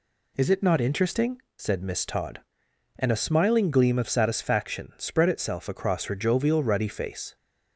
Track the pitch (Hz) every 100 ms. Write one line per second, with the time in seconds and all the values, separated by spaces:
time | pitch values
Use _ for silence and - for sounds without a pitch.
0 | _ _ _ - 139 190 185 160 123 147
1 | 185 - 233 254 _ _ - 92 95 90
2 | - 98 78 - _ _ _ _ _ -
3 | 120 110 - 156 196 233 196 135 127 123
4 | 117 123 110 - - 110 - - 69 -
5 | - - 175 - - 87 - - 107 92
6 | - 98 113 127 147 160 127 101 104 -
7 | - - - _ _ _ _